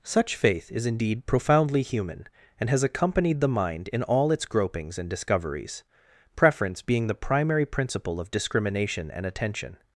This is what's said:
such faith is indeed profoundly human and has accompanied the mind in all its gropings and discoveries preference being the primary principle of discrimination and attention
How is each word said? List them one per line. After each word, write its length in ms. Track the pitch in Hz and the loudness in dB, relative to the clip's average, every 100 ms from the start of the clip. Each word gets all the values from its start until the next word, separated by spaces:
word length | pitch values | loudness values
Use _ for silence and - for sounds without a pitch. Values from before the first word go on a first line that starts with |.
such 320 | - 220 233 | 2 0 0
faith 360 | - 113 85 - | 2 2 2 -4
is 140 | - | -4
indeed 400 | 117 113 110 110 | -2 0 0 -2
profoundly 560 | - 127 - 151 151 139 | 0 0 6 4 4 0
human 460 | 131 117 90 - - _ _ _ | 0 -2 -4 -8 -16 _ _ _
and 100 | 110 | 0
has 140 | 135 | 2
accompanied 580 | 135 - 180 185 175 147 | 0 0 0 2 2 2
the 60 | 139 | 2
mind 400 | 117 90 80 92 | 2 0 -4 -4
in 140 | 117 | -4
all 280 | - 127 147 | 2 2 2
its 140 | 156 | 0
gropings 520 | - 110 95 82 78 90 | 0 0 0 -4 -8 -8
and 120 | 87 | -6
discoveries 760 | 90 - 98 82 71 - - _ _ _ _ _ | -6 0 0 0 -6 -8 -14 _ _ _ _ _
preference 460 | - 160 - 95 90 | 4 4 4 -4 -4
being 260 | - 120 113 | -2 0 0
the 80 | |
primary 500 | 101 - 139 156 151 | -4 -2 0 2 0
principle 540 | 147 - 127 98 - 85 | 0 -2 -4 -4 -4 -6
of 120 | 85 | -4
discrimination 800 | 107 - 113 104 101 101 - 78 | -4 0 0 0 0 -2 -4 -8
and 140 | - | -6
attention 520 | 92 - 110 104 - - _ _ | -6 -4 -4 -4 -10 -14 _ _